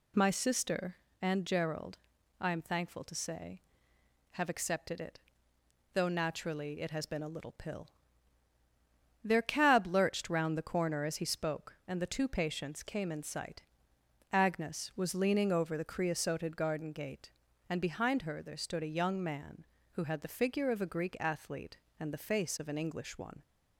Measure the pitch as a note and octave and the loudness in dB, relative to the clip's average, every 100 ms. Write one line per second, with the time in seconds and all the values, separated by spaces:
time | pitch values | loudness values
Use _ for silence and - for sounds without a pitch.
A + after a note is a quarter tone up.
0 | _ G#3 G3 - B3+ B3 - F3 F3+ - | _ 2 4 4 0 0 0 -2 -4 -10
1 | _ _ F#3 G3 E3+ F#3 E3 D3+ - - | _ _ 0 0 2 2 2 -2 -8 -14
2 | _ _ _ _ F3+ E3 - F3 F3 - | _ _ _ _ -2 -2 -2 -2 -2 -8
3 | - E3+ - D#3+ E3+ F#3 _ _ _ _ | -8 -6 -6 -6 -10 -12 _ _ _ _
4 | _ _ _ - F3 E3 - E3 - E3+ | _ _ _ -4 -2 -2 -2 -2 -4 -8
5 | E3 - _ _ _ _ _ _ _ G3 | -8 -12 _ _ _ _ _ _ _ 0
6 | F3+ F3 E3 - E3+ D3+ D3 D#3 D#3+ D#3 | 2 2 0 -2 -4 -4 -6 -6 -4 -4
7 | D3+ D3+ D3+ D#3+ A#2 - E3+ - - _ | -4 -4 -4 -6 -10 -10 -8 -8 -12 _
8 | _ _ _ _ _ _ _ _ _ _ | _ _ _ _ _ _ _ _ _ _
9 | _ _ G#3 A3+ A3+ C#4+ D4 B3 F#3 F#3+ | _ _ 4 4 4 6 8 8 8 4
10 | F#3+ - - E3 D#3+ D#3+ - F3 E3 D3+ | 4 2 0 2 2 0 0 2 2 2
11 | D3 - F3 - D#3+ C#3+ - - - F#3 | -2 -2 -4 0 -2 -2 -8 -18 -6 -2
12 | F3 - C4+ - D#3 - C#3+ D3+ - G#3+ | -2 0 0 2 0 -2 -8 -8 -6 -4
13 | F#3 D3+ D3+ - - - _ _ _ _ | -2 -4 -6 -6 -8 -12 _ _ _ _
14 | _ _ _ F#3+ F#3+ E3+ D#3 D#3+ - - | _ _ _ 4 4 4 -6 -6 -8 -4
15 | F3+ F3+ G3 G3+ G3+ F3 D#3+ D#3 D#3+ - | -2 2 4 6 4 4 2 -2 -4 0
16 | F3+ E3 - E3 E3 D#3 D#3 D#3 D#3 D3+ | 0 2 0 0 -2 0 0 0 -4 -6
17 | C#3+ C#3+ - _ _ _ _ F3+ F3 D#3 | -8 -10 -16 _ _ _ _ 0 0 2
18 | A#3+ C4+ D#3+ D3+ D#3 D3+ - E3+ D#3 D#3 | 2 2 0 -6 -8 -8 -4 -2 -2 2
19 | F3+ F#3+ F3 C#3+ - - - _ _ - | 2 2 -2 -4 -8 -16 -20 _ _ -4
20 | D#3 D3+ D3+ - B3 C#4+ C#4 A3 F#3 E3+ | -2 -2 -4 0 0 2 0 0 -2 -2
21 | F3+ - D#3+ D#3 - C#3 - - _ _ | -4 -2 -2 -2 -6 -8 -8 -16 _ _
22 | D#3 D3 - G#3+ E3+ - D3+ D3 D#3+ - | -6 -6 0 0 0 -4 -4 -2 -2 -4
23 | - - - - _ _ _ | -10 -10 -12 -14 _ _ _